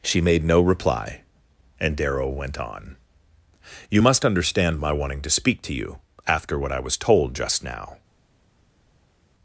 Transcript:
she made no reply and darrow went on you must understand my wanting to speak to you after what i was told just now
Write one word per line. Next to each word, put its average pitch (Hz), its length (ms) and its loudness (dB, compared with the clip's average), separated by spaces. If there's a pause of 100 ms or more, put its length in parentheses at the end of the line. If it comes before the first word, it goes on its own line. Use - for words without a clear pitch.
she - 160 2
made 85 240 4
no 82 180 6
reply 69 600 0 (580)
and 78 160 -2
darrow 69 340 -2
went 71 280 -8
on 55 400 -12 (920)
you 104 100 2
must 123 240 4
understand 87 560 0
my 76 140 -2
wanting 71 280 -4
to 71 80 -10
speak - 340 0
to 73 100 -8
you 57 260 -10 (260)
after 76 320 -2
what 69 140 -4
i 65 80 -4
was 65 160 -6
told 73 400 4
just 60 260 -4
now 60 360 -12 (1500)